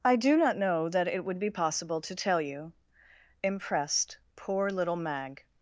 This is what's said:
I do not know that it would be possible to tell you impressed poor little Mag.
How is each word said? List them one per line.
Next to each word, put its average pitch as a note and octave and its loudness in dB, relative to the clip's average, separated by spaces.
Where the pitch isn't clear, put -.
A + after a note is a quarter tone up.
I B3+ 6
do C4 6
not C#4+ 4
know E3+ 2
that F3 2
it F3+ -2
would F#3 -4
be G#3 -2
possible E3 -2
to F#3 -10
tell F#3 2
you D3 -8
impressed C#3+ -2
poor G3 -2
little F3 0
Mag. C#3 -6